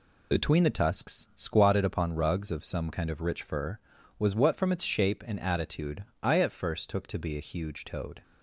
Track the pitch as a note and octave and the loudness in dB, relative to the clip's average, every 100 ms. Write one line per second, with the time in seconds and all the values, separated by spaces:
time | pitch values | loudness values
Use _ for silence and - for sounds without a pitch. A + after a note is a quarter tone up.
0 | _ _ _ D#2+ - D#3+ E3+ - D#2+ - | _ _ _ 0 4 4 4 4 2 0
1 | - - - - - G#2+ G2+ G2+ F#2 - | -4 -6 -6 -8 2 6 6 6 2 0
2 | E2+ D#2+ D#2+ F#2 G2+ D#2 - F2 E2 - | -2 2 2 0 -2 -6 -4 -4 -2 -2
3 | E2 D#2 E2+ - - D2 D2+ A2 _ - | -4 -2 -2 -4 -4 -4 -4 -6 _ -20
4 | - _ G#2 G2+ D3 - F#3 F#3 - - | -20 _ 0 4 2 2 -2 0 -2 0
5 | G2 G#2+ - G#2 F#2 F2 D#2 - D2 D2+ | 0 0 -6 -4 -2 -2 -2 -6 -6 -6
6 | G2 _ A2+ E3 D3 - F2 D#2+ - G2 | -12 _ 0 2 0 -2 -4 -4 -4 -6
7 | - F2 E2 D2 - F2 D#2+ D2 - D2+ | -6 -6 -4 -6 -6 -6 -6 -8 -8 -8
8 | C2+ - _ _ | -8 -10 _ _